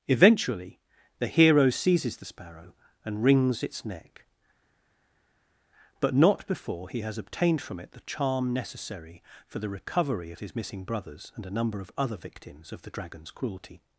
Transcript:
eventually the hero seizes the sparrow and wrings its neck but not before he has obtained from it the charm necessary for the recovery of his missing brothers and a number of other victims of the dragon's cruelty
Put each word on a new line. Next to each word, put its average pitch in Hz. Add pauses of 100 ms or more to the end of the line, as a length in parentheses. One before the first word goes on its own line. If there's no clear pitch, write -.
eventually 127 (400)
the 120
hero 151
seizes 160
the -
sparrow 85 (320)
and 107
wrings 131
its -
neck 92 (1700)
but 135
not 165
before 92
he 117
has 107
obtained 165
from 95
it -
the -
charm 131
necessary 90 (240)
for -
the 104
recovery 98
of -
his 98
missing 101
brothers 98
and 98
a 95
number 110
of 92
other 120
victims 82
of -
the -
dragon's 85
cruelty 95 (160)